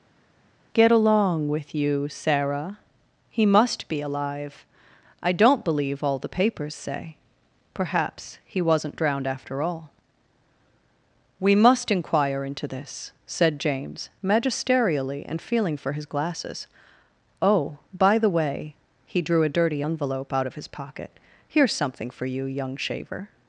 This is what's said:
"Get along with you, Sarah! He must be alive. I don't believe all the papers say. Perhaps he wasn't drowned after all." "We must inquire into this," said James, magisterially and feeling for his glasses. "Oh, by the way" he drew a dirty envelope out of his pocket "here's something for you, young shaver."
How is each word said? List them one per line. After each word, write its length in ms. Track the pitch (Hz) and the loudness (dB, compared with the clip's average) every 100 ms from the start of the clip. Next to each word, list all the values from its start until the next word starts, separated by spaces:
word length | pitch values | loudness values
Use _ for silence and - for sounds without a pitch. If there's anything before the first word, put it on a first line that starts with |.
| _ _ _ _ _ _ _ | _ _ _ _ _ _ _
"Get 180 | - 226 | 4 6
along 580 | 233 214 214 196 165 147 | 6 4 4 2 0 0
with 260 | 151 143 151 | -2 -4 -2
you, 320 | 143 143 147 | 0 0 -4
Sarah! 680 | - - 143 143 143 165 208 _ _ _ _ _ | -4 0 0 0 -4 -6 -12 _ _ _ _ _
He 160 | - 208 | 0 4
must 440 | 202 247 - - | 6 4 -2 -6
be 100 | 147 | -6
alive. 640 | 147 143 143 143 147 - _ _ - - _ _ | -4 -4 -4 -4 -8 -12 _ _ -20 -20 _ _
I 120 | 180 | -2
don't 320 | 175 226 269 175 | 6 6 6 2
believe 360 | 151 139 139 | 0 0 0
all 160 | 143 135 | -2 -2
the 120 | 139 | -4
papers 440 | - 208 - 151 | 0 0 0 -8
say. 440 | - - 139 170 - _ _ _ _ _ | -8 -8 -8 -10 -16 _ _ _ _ _
Perhaps 640 | - 170 180 156 - - - _ | -6 0 0 -2 -6 -18 -20 _
he 160 | 185 | 0
wasn't 340 | 165 160 147 - | 2 2 0 -2
drowned 320 | 156 139 131 | -2 0 -4
after 340 | 135 - 135 | -6 -6 -4
all." 300 | 160 165 156 _ _ _ _ _ _ _ _ _ _ _ _ _ _ _ | -4 -6 -12 _ _ _ _ _ _ _ _ _ _ _ _ _ _ _
"We 140 | 196 202 | 2 6
must 360 | 226 262 - | 6 4 0
inquire 540 | 196 - 156 139 139 139 | -2 2 0 2 -2 -4
into 220 | 139 139 | -6 -6
this," 440 | 131 123 - - _ - | -6 -10 -14 -16 _ -14
said 340 | - 165 147 | 2 2 2
James, 480 | 156 135 143 151 - _ | -2 -2 -6 -10 -14 _
magisterially 1040 | 190 220 240 - - 254 226 147 135 143 - | 0 2 0 -2 0 2 2 0 -2 -6 -6
and 160 | 160 | -8
feeling 340 | - 233 196 151 | -2 0 0 -2
for 160 | 135 | -4
his 140 | 147 147 | -6 -4
glasses. 640 | 143 165 165 - - - _ _ _ _ _ _ _ | -4 -4 -4 -10 -12 -14 _ _ _ _ _ _ _
"Oh, 380 | 190 208 147 147 _ | 2 2 0 -8 _
by 260 | 180 190 220 | 2 4 4
the 120 | 208 | 2
way" 480 | 165 151 143 151 - _ _ _ | 2 0 -4 -8 -14 _ _ _
he 140 | 180 | -4
drew 240 | 165 165 | 2 2
a 60 | 156 | 2
dirty 340 | 170 165 147 | 2 0 0
envelope 500 | 147 160 139 135 135 | -2 -2 -2 -4 -2
out 140 | 135 131 | -2 -2
of 80 | |
his 140 | 147 - | -6 -14
pocket 500 | - 139 - - _ _ _ _ | -12 -12 -12 -14 _ _ _ _
"here's 240 | 311 269 | 2 2
something 380 | - 135 - 120 | 2 -4 -4 -10
for 140 | - 131 | -6 -6
you, 180 | 131 | -4
young 320 | 135 135 131 139 | -4 -4 -6 -6
shaver." 540 | - 127 - - 208 _ | -6 -6 -6 -10 -10 _